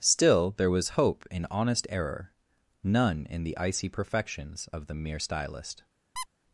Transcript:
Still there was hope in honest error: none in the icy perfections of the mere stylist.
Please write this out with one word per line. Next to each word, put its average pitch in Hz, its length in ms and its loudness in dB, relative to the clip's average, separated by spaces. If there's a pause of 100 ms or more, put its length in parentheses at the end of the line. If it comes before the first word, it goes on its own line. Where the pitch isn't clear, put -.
Still 101 540 6
there 92 140 4
was 90 260 2
hope 127 340 2
in 87 200 -4
honest 117 400 0
error: 90 420 -4 (500)
none 98 440 2
in 85 180 -6
the 82 140 -2
icy 92 320 -2
perfections 82 840 -6
of 76 140 -8
the 76 80 -8
mere 78 240 -4
stylist. 73 680 -8 (680)